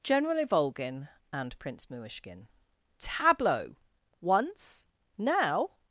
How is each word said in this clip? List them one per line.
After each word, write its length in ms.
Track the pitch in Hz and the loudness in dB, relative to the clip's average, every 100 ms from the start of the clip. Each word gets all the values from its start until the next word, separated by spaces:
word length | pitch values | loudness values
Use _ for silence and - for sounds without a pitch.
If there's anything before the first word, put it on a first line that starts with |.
General 420 | - 277 311 320 | 4 2 4 0
Ivolgin 640 | 294 175 143 139 131 131 143 _ _ | 2 2 2 -2 -6 -6 -12 _ _
and 260 | 143 123 - | -6 -6 -8
Prince 260 | - 120 | -10 -10
Muishkin. 640 | - 123 107 - 95 90 110 _ _ _ _ _ | -12 -12 -12 -12 -14 -18 -20 _ _ _ _ _
Tableau!" 760 | - - 311 330 226 123 - - _ _ _ _ | -6 0 2 4 2 2 -2 -14 _ _ _ _
"once? 680 | 170 190 294 415 - - - _ _ | 2 2 2 -4 -4 -4 -8 _ _
Now? 580 | - 233 370 175 165 339 _ _ | -4 0 2 2 2 -2 _ _